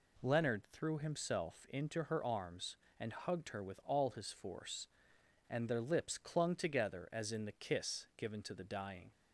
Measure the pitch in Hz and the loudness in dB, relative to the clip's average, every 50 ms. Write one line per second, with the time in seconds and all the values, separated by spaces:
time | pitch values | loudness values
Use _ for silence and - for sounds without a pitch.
0 | _ _ _ - - 127 139 160 165 135 113 101 - _ - - 156 160 160 147 | _ _ _ -2 2 6 6 6 6 6 4 2 -2 _ -6 -2 0 0 0 0
1 | 147 160 147 - - - 123 98 85 80 - - - - - 135 151 151 - 165 | 0 -2 -2 -2 0 2 2 2 2 0 -6 -12 -12 -4 -2 0 0 0 0 -2
2 | 156 - 160 160 - 123 113 101 92 87 87 90 - - - _ _ - _ _ | 0 2 0 2 2 2 2 2 0 -4 -6 -8 -8 -8 -8 _ _ -20 _ _
3 | 113 117 110 - - - 110 175 - - - 104 98 92 95 - - - 139 143 | -6 -4 -4 -2 0 0 0 0 -2 -4 -4 -4 -4 -4 -8 -8 -2 2 4 4
4 | 139 127 - 117 98 - - - - 98 85 - - - - - - _ _ _ | 4 4 0 -4 -8 -8 -10 -6 -6 -6 -6 -6 -8 -8 -8 -8 -10 _ _ _
5 | - - - _ _ _ _ _ _ _ - 120 117 113 120 117 117 135 170 143 | -20 -20 -20 _ _ _ _ _ _ _ -2 -2 0 2 0 0 2 2 2 2
6 | - - - - - - - 175 170 175 180 - - 165 143 131 110 98 95 90 | 2 0 -6 -6 -6 0 4 4 4 4 2 0 0 2 4 4 2 2 0 -6
7 | 85 - - 113 107 104 113 107 107 104 - _ - - 151 110 - - - - | -8 -4 -4 -4 -2 -2 -2 -2 -2 -4 -6 _ -2 0 0 0 2 -2 -4 -6
8 | - _ _ - 120 110 107 107 101 - 104 92 92 101 104 98 98 98 95 92 | -8 _ _ -4 -4 -4 -4 -6 -6 -6 -8 -8 -6 -4 -4 -4 -4 -4 -8 -10
9 | 92 101 _ _ _ _ | -14 -16 _ _ _ _